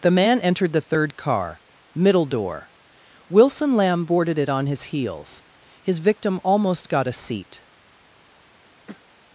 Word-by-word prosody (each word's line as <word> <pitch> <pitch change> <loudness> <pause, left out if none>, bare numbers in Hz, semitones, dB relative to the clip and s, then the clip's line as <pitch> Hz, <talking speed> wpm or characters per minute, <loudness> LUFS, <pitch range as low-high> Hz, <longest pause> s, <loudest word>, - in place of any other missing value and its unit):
The 175 - +4
man 210 +7 +4
entered 180 -2 0
the 160 - +2
third 155 0 -1
car, - - -4 0.3
middle 180 +1 +4
door. 110 -10 -6 0.6
Wilson 260 - +5
Lamb 180 -5 +2
boarded 170 -1 0
it 145 0 -1
on 135 0 -1
his 140 -2 -5
heels. 135 -6 -8 0.4
His 185 -3 -2
victim 205 +1 0
almost 190 -2 0
got 135 -5 0
a - - -2
seat. 110 -6 -11
175 Hz, 135 wpm, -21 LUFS, 145-190 Hz, 0.6 s, Wilson